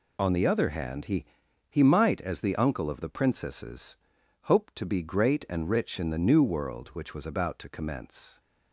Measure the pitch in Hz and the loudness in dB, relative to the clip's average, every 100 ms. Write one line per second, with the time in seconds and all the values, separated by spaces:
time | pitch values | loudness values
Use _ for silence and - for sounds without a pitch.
0 | _ - 95 87 117 214 113 76 64 69 | _ -2 0 2 2 2 0 -2 -6 -8
1 | - 95 - _ _ _ _ 147 135 180 | -4 -4 -4 _ _ _ _ 4 6 6
2 | 226 - 92 87 101 92 127 - 76 73 | 4 0 -4 -2 -2 2 2 2 -4 -4
3 | 80 - 135 - 71 - 58 62 - - | -8 0 0 0 -8 -8 -12 -12 -14 -18
4 | _ _ _ _ - 196 - - 92 95 | _ _ _ _ 2 2 2 -10 -2 -2
5 | 80 92 117 147 - 85 80 113 - - | 0 2 2 0 -2 -4 0 -2 -2 -4
6 | 85 80 92 156 127 80 67 60 65 82 | -2 2 4 6 4 0 -4 -8 -10 -10
7 | 78 78 78 76 85 - 82 - 78 67 | -10 -8 -6 -4 -4 -6 -14 -6 -6 -6
8 | 53 - - - _ _ _ | -10 -16 -18 -20 _ _ _